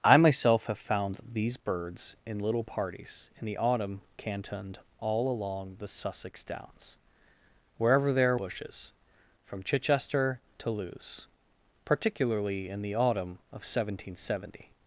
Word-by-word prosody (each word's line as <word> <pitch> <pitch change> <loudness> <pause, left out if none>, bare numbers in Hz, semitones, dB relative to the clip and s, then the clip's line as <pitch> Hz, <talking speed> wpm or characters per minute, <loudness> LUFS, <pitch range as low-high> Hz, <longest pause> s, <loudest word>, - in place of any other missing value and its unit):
I - - +12
myself 125 -8 +8
have 105 -3 -3
found 100 -2 -1
these 115 +2 0
birds 85 -5 -3
in 110 -2 -5
little 110 +3 0
parties 110 - -6
in - - -8
the 105 -2 -4
autumn 105 -5 +1 0.2
cantoned 100 -2 -6 0.2
all 110 +4 +1
along 95 -5 -4
the 105 - -8
Sussex - - -1
downs, - - -9 0.8
wherever 135 +5 +5
there 130 -1 +5
bushes, 95 -6 -5 0.5
from 100 - -9
Chichester 135 +2 +2 0.2
to 115 - -3
Lewes; 100 -5 -5 0.6
particularly 105 - +1
in 100 +1 -6
the 105 0 -4
autumn 100 -7 +1 0.2
of - - -12
seventeen 100 -5 -1
seventy. - - -2
110 Hz, 130 wpm, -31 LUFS, 100-120 Hz, 0.8 s, I